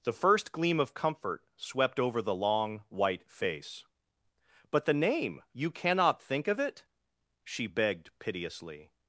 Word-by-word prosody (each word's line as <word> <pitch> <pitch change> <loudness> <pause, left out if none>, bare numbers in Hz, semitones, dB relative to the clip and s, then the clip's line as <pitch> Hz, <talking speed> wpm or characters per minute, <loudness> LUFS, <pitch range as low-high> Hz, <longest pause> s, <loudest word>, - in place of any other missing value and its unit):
The 120 - -1
first 205 - +5
gleam 165 0 +2
of 140 -4 +1
comfort 155 0 -3
swept 130 0 0
over 125 -2 +1
the - - -1
long, 105 +2 0
white 95 -3 -1
face. - - -5 0.9
"But 150 - +3
the - - +5
name, 200 - +1
you 150 +7 -2
cannot 180 +2 +3
think 135 +2 -3
of 205 +4 +2
it?" 280 0 -2 0.6
she 115 - -4
begged 100 -4 -1
piteously. 85 -3 -8
130 Hz, 145 wpm, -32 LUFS, 105-165 Hz, 0.9 s, first